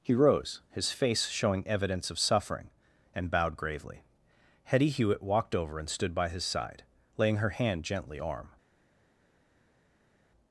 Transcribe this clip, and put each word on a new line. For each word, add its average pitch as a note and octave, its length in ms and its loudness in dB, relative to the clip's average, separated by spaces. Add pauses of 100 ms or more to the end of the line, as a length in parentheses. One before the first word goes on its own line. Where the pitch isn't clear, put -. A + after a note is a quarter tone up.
He B2 140 2
rose, A#2 460 4 (100)
his - 200 -4
face - 360 0
showing G2 400 0
evidence F#2+ 420 0
of E2+ 80 -8
suffering, - 540 0 (420)
and F2+ 160 -2
bowed E2+ 260 2
gravely. D2+ 460 -8 (640)
Hetty C3+ 240 4
Hewitt A2 320 2
walked G2+ 320 0
over D#2+ 240 -2
and D#2 120 -6
stood F2 260 -4
by F2 140 0
his E2+ 140 -6
side, - 400 -6 (340)
laying G#2+ 200 2
her G#2+ 120 0
hand F#2+ 340 -2
gently D2+ 360 -6
arm. C#2 320 -6 (2000)